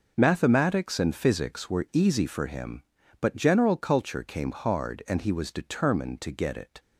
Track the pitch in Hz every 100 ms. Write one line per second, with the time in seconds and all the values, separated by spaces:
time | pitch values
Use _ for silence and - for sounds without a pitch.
0 | _ - 127 175 139 123 165 190 180 -
1 | 85 - 139 85 64 - - 90 - 156
2 | 196 127 76 - 69 69 62 60 _ _
3 | _ _ 113 127 147 196 233 180 - 139
4 | - 67 60 - 67 - 117 90 62 60
5 | - 92 107 85 78 - - - 151 92
6 | 64 64 - 67 80 64 - - _